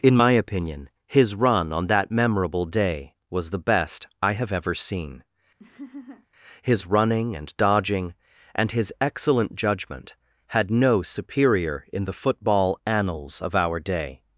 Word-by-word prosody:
In 130 -2 +8
my 120 0 +7
opinion 90 - -1 0.2
his 125 -7 +4
run 105 -9 +2
on 85 +3 -3
that 100 +1 +2
memorable 95 -7 0
day 80 -5 -2 0.2
was 85 -2 -4
the 90 -5 -6
best - - +1 0.2
I 100 +2 +3
have 110 -2 -5
ever 90 -1 -2
seen. 75 -10 -4 1.4
His 110 -8 +1
running 110 +3 +2
and 75 -2 -12
dodging 100 -4 +1 0.4
and 110 0 +1
his 115 -3 -1
excellent 135 -5 +1
judgment 95 - -3 0.3
had 110 -2 0
no 120 -4 +4
superior 90 - 0
in 100 - -3
the 95 - -5
football 100 -8 0
annals 90 -10 -1
of - - -6
our 85 -1 +1
day. 75 -8 -5
100 Hz, 140 wpm, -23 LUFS, 85-115 Hz, 1.4 s, In